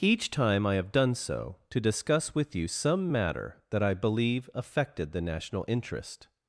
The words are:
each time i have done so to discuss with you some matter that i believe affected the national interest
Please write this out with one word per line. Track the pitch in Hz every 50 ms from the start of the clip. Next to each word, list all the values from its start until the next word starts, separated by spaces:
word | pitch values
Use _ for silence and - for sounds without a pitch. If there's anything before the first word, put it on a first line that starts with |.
| 180
each | 202 233 226 - -
time | - 151 123 110 101 101 104
i | 101 98
have | 95 90 98
done | - 135 135 127 120
so | - - - 71 58 57 67 92 _ _ _
to | - 123
discuss | 110 110 107 - - - 151 160 - - -
with | 151 147 - -
you | 90 82
some | - - - - 147 165 190 190 175
matter | 147 120 98 82 71 - 52 55 - _ _ _
that | - 104
i | 104 101
believe | 95 90 92 110 107 117 117 120 120 127 123 - -
affected | 123 120 - - 151 139 - - - 82 73
the | 80 90
national | 85 85 80 80 - - - 95 - -
interest | 117 123 - - - - - - - _ - _ _ _ _